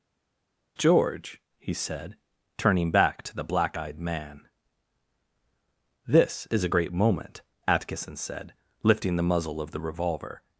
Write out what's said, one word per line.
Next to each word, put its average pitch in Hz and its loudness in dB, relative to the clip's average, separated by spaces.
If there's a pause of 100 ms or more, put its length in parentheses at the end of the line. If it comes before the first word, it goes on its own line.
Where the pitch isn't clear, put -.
(760)
"George," 82 2 (160)
he - -6
said, 85 -8 (420)
turning 90 4
back 87 2
to - -14
the - -8
black 85 -2
eyed 78 -8
man. 76 -6 (1600)
"This - 4
is 92 2
a 90 0
great 85 2
moment," 98 2 (260)
Atkinson - -2
said, - -10 (300)
lifting 95 4
the 87 2
muzzle 80 -2
of 76 -8
the 82 -6
revolver. 80 -6 (160)